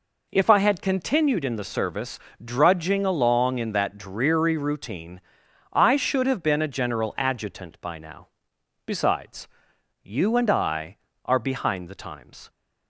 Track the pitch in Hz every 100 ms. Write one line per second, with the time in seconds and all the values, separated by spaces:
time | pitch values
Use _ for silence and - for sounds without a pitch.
0 | _ _ _ - 185 202 208 185 - 185
1 | - 311 302 220 135 110 98 - 95 87
2 | 120 - - - 117 123 160 185 160 196
3 | 196 175 120 120 127 127 113 101 101 101
4 | 98 98 139 160 160 160 143 147 - 90
5 | 82 90 _ _ _ _ _ - 196 269
6 | - 269 254 220 156 147 156 139 123 117
7 | 110 - 131 120 104 - 87 - 85 82
8 | 80 73 - _ _ _ _ _ - 202
9 | 123 78 71 - - _ _ _ _ _
10 | - 113 202 233 233 127 87 78 80 -
11 | _ _ - 127 117 127 131 95 87 95
12 | 87 73 58 - - _ _ _